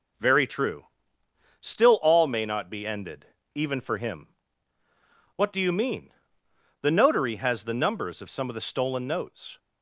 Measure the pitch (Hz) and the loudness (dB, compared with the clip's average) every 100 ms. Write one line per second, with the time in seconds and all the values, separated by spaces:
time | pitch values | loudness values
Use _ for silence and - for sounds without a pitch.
0 | _ _ 120 139 131 - 120 76 _ _ | _ _ 2 4 2 -2 -4 -4 _ _
1 | _ _ _ _ _ _ - - 240 220 | _ _ _ _ _ _ -14 4 6 6
2 | 156 170 156 117 107 107 92 104 104 104 | 6 6 4 0 -2 -4 -6 -8 -6 -6
3 | 90 76 _ _ _ 147 151 135 - 104 | -8 -12 _ _ _ -6 -4 -4 -4 -4
4 | 117 82 71 _ _ _ _ _ _ _ | -4 -8 -14 _ _ _ _ _ _ _
5 | _ _ _ - 202 190 185 175 254 123 | _ _ _ -4 -2 0 0 0 -2 -4
6 | 69 _ _ _ _ _ _ _ 147 165 | -10 _ _ _ _ _ _ _ 0 4
7 | 269 233 127 107 127 117 104 117 165 220 | 4 4 -2 -2 -2 -2 -4 -2 -2 -2
8 | 92 85 95 - 127 113 - - 131 127 | -8 -8 -12 -6 -6 -6 -6 -4 -2 -4
9 | 127 139 - - - - _ _ | -4 -6 -6 -12 -18 -18 _ _